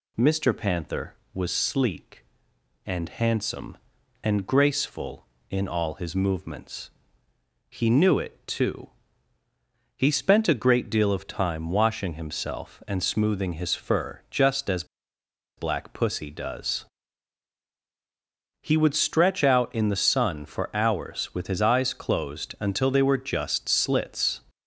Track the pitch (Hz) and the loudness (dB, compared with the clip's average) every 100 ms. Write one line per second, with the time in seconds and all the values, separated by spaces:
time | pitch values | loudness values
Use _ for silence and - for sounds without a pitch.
0 | _ - 131 156 131 104 101 87 82 76 | _ 2 2 4 0 2 0 0 -2 -6
1 | 76 _ _ 92 90 - - 139 123 76 | -6 _ _ -4 -2 -2 -2 0 0 -2
2 | _ - _ _ _ _ _ _ - 90 | _ -20 _ _ _ _ _ _ -6 -4
3 | 82 - 117 113 - 76 58 - _ _ | -4 0 0 0 -4 -8 -10 -14 _ _
4 | _ _ 110 104 98 135 147 135 - - | _ _ 0 0 2 4 4 0 -6 -6
5 | 69 65 _ _ _ 98 98 87 82 76 | -8 -8 _ _ _ -2 0 0 -2 -2
6 | 87 92 98 92 82 73 - - - _ | -4 0 0 0 -4 -10 -12 -16 -16 _
7 | _ _ _ _ _ _ _ - 113 123 | _ _ _ _ _ _ _ -2 2 4
8 | 185 110 69 _ - - 120 - - _ | 4 2 0 _ -12 -2 -2 -2 -14 _
9 | _ _ _ _ _ _ _ _ _ _ | _ _ _ _ _ _ _ _ _ _
10 | 135 - - 214 220 123 127 123 - 107 | 0 2 4 4 4 2 4 2 2 2
11 | 104 95 - - 92 80 80 95 110 - | 2 0 -4 -2 0 0 -2 2 2 0
12 | 92 78 80 - - 62 64 - - 98 | -6 -4 -8 -6 -6 -6 -10 -16 -6 -4
13 | - - 107 101 92 82 87 - - 98 | -2 0 0 0 -2 -2 -4 -6 -2 -2
14 | 69 - _ - 135 131 - 90 - _ | -2 -12 _ 0 0 0 -2 -4 -4 _
15 | _ _ _ _ _ _ 80 73 - - | _ _ _ _ _ _ -4 -4 -6 -4
16 | 110 - 73 76 69 62 - - - _ | -2 -2 -10 -8 -8 -6 -6 -8 -10 _
17 | _ _ _ _ _ _ _ _ _ _ | _ _ _ _ _ _ _ _ _ _
18 | _ _ _ _ _ _ - 160 151 - | _ _ _ _ _ _ 0 4 4 2
19 | - - 180 185 139 127 120 113 107 98 | 0 2 2 4 4 4 2 0 0 2
20 | - 135 110 76 73 - - 107 113 95 | 0 2 0 -2 -8 -6 -4 0 0 0
21 | 78 - - 90 87 90 107 127 131 - | -4 -8 -6 -6 -4 0 2 2 0 -4
22 | - 92 73 73 - - 101 95 131 135 | -2 0 -2 -8 -12 -4 -4 0 2 4
23 | 135 135 - 80 73 - - - - 135 | 2 0 -2 -4 -2 -6 -2 -2 0 -2
24 | - - - - _ _ | -2 -4 -4 -6 _ _